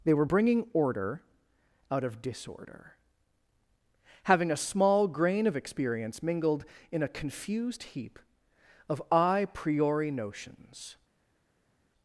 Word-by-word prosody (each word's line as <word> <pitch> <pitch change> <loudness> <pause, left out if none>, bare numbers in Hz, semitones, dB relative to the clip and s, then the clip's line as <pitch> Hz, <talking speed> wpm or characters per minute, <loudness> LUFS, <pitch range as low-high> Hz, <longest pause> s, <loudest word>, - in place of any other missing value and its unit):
They 160 - +5
were 150 0 +4
bringing 225 +8 +3
order 125 -11 0 0.7
out 135 0 -1
of 115 -3 -6
disorder, 130 -2 -12 1.3
having 175 -3 +5
a 150 - 0
small 200 +3 +4
grain 180 +7 +1
of 215 - +1
experience 115 -3 -5
mingled 160 -3 0 0.3
in 165 -3 -2
a 140 - -1
confused 220 - -6
heap - - -12 0.7
of - - -3
a 180 +4 +5
priori 150 -3 0
notions. 105 -7 -10
160 Hz, 110 wpm, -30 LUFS, 135-195 Hz, 1.3 s, They